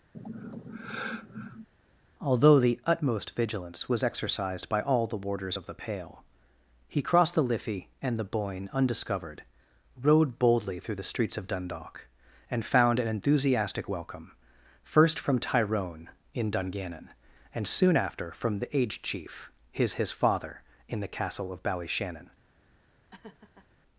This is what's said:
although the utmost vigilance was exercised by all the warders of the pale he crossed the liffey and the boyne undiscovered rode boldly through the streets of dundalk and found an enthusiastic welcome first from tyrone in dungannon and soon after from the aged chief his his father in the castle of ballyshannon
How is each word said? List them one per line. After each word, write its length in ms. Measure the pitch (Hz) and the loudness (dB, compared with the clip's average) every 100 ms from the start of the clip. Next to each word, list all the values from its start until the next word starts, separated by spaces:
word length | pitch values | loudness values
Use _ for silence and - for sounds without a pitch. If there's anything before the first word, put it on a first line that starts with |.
| _ - - - - - - - - - - 220 - 220 - 220 - _ _ _ _ _ | _ -16 -14 -12 -12 -12 -14 -14 -10 -8 -6 -8 -12 -14 -14 -16 -20 _ _ _ _ _
although 380 | 151 127 147 147 | 0 6 10 10
the 200 | 123 117 | 6 2
utmost 520 | - 170 143 110 - - | 0 2 2 0 -4 -2
vigilance 520 | 110 101 87 87 - | -2 -2 -6 -8 -2
was 140 | 117 | 0
exercised 680 | 120 - 104 - 95 92 - | 0 -2 -4 -2 -4 -6 -2
by 140 | 107 | -2
all 240 | 135 127 113 | 2 0 0
the 120 | 104 | -4
warders 380 | 98 98 95 | -4 -4 -4
of 120 | 92 87 | -6 -8
the 80 | |
pale 500 | - - 98 82 - _ _ _ _ _ _ _ | -10 -6 -6 -8 -16 _ _ _ _ _ _ _
he 140 | 147 | -4
crossed 340 | - 170 160 - | 2 4 4 2
the 80 | |
liffey 460 | 127 113 - 101 - _ | 2 0 -2 -6 -6 _
and 160 | 131 113 | -4 -2
the 60 | |
boyne 460 | 101 107 101 92 95 | -2 -2 -2 -6 -4
undiscovered 720 | 135 131 117 - 95 85 76 - _ _ _ _ 127 | 0 0 0 -2 -4 -4 -14 -20 _ _ _ _ -2
rode 380 | 135 156 151 117 | 4 6 4 4
boldly 400 | 123 117 104 90 | 4 4 0 -6
through 160 | - 98 | -6 -6
the 80 | |
streets 320 | - - 110 - | -4 -2 -2 -2
of 120 | 98 | -4
dundalk 600 | 95 90 87 95 - - _ _ - _ | -4 -4 -8 -10 -16 -20 _ _ -20 _
and 140 | 117 | -4
found 360 | - 127 120 120 | 2 4 4 2
an 80 | 113 | 0
enthusiastic 840 | 110 143 147 135 120 101 - - | 0 2 2 4 2 0 -2 -4
welcome 460 | 90 82 80 82 - _ _ - _ | -6 -6 -14 -16 -20 _ _ -20 _
first 340 | - 156 160 - | 2 6 6 4
from 220 | - 127 | 0 0
tyrone 680 | - 127 104 107 92 80 85 - _ | 2 2 2 0 -2 -8 -14 -20 _
in 160 | 135 110 | -4 -2
dungannon 580 | 98 92 98 92 85 - - _ - - | 0 -2 -6 -8 -10 -14 -20 _ -20 -10
and 120 | 120 104 | -4 -2
soon 300 | - 185 151 | 4 4 4
after 340 | 92 - 85 | 0 -6 -10
from 280 | - 117 104 | -4 -2 -2
the 180 | 117 143 | -2 0
aged 240 | 117 - | 0 -4
chief 480 | - 95 78 - - _ _ | -6 -6 -8 -16 -20 _ _
his 220 | - 120 | -2 0
his 180 | - 107 | 2 -2
father 500 | - 120 95 82 - _ _ - | 2 2 2 -4 -14 _ _ -8
in 120 | 110 | -6
the 80 | 101 | -6
castle 440 | - 95 - 92 | -4 -4 -4 -6
of 120 | 90 | -4
ballyshannon 680 | 104 92 85 - 95 80 82 _ _ _ _ _ _ _ _ - 214 _ 208 196 _ _ _ | -4 -4 -4 -4 -4 -8 -16 _ _ _ _ _ _ _ _ -20 -20 _ -20 -20 _ _ _